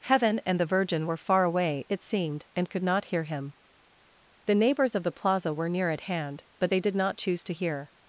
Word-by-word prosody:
Heaven 235 -4 +4
and 185 -1 +2
the 175 - +3
Virgin 175 -2 +1
were 165 0 -2
far 190 +3 +4
away, 170 -6 0
it 200 -2 -3
seemed, 165 -9 -3
and 180 -1 -1
could 190 - -4
not 185 +2 +1
hear 165 -3 0
him. 145 -2 -7 0.9
The 205 - +4
neighbors 255 +3 +4
of 200 - 0
the 175 - 0
plaza 190 -4 0
were 165 +2 -3
near 180 0 0
at 155 +3 -4
hand, 150 -6 -5
but 180 0 +1
they 190 -1 +3
did 200 0 0
not 195 0 +1
choose 180 -3 -1
to 180 - -2
hear. 150 -5 -4
180 Hz, 225 wpm, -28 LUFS, 165-195 Hz, 0.9 s, Heaven